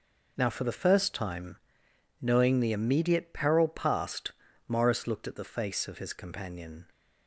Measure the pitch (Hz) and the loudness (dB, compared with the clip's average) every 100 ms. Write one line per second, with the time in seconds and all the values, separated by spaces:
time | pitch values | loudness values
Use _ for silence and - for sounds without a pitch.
0 | _ _ _ - 127 - 120 - 180 196 | _ _ _ -2 -2 4 2 4 4 4
1 | - - 101 87 90 90 _ _ _ _ | 2 -4 -4 -4 -10 -14 _ _ _ _
2 | _ _ 120 123 127 131 117 104 113 143 | _ _ 2 4 4 4 2 0 2 2
3 | 165 170 - - 147 160 160 - 156 98 | 2 0 -2 -4 2 4 2 0 0 0
4 | 85 - - - _ _ - 117 120 117 | -2 -8 -12 -14 _ _ -4 0 2 0
5 | - 107 113 - 98 - 104 - - 90 | -4 -6 -6 -10 -8 -6 -4 -6 -8 -10
6 | 95 - 92 87 92 87 82 80 90 _ | -10 -10 -10 -10 -10 -10 -12 -14 -18 _
7 | _ _ | _ _